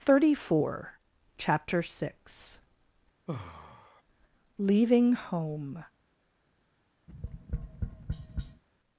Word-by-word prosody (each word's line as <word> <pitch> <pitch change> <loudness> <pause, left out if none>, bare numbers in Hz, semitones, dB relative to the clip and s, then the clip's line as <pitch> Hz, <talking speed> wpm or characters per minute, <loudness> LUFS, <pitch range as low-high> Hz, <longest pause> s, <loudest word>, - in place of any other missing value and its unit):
Thirty 275 - +6
four 150 - -2 0.5
CHAPTER 155 +3 +1
six. - - -7 2.0
LEAVING 240 +5 +6
HOME. 160 - -3
195 Hz, 40 wpm, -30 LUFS, 155-245 Hz, 2.0 s, Thirty